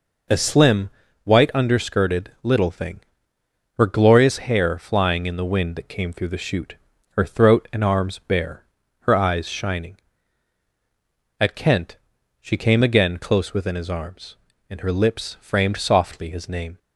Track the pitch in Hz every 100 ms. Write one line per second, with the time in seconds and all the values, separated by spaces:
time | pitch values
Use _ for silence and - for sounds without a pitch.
0 | _ _ _ - - 147 147 104 98 _
1 | _ _ - 113 147 135 123 120 - 104
2 | 95 90 92 _ 120 127 - - 90 92
3 | _ _ _ _ _ _ _ - 107 110
4 | 107 117 135 - - 113 87 82 - 107
5 | 92 87 90 87 90 98 85 82 - -
6 | 90 - 87 85 - 95 - - _ _
7 | _ - 98 - 113 113 - 107 104 95
8 | 92 - - 92 80 - _ _ _ _
9 | - 101 95 87 82 - 101 90 87 95
10 | _ _ _ _ _ _ _ _ _ _
11 | _ _ _ _ 104 - 160 104 87 -
12 | _ _ _ _ - 107 113 113 123 113
13 | 90 87 - 104 - 101 92 87 85 85
14 | 82 90 - - _ _ _ 87 95 92
15 | 110 - - - - 101 98 101 - 98
16 | 85 - 82 85 - 87 82 87 _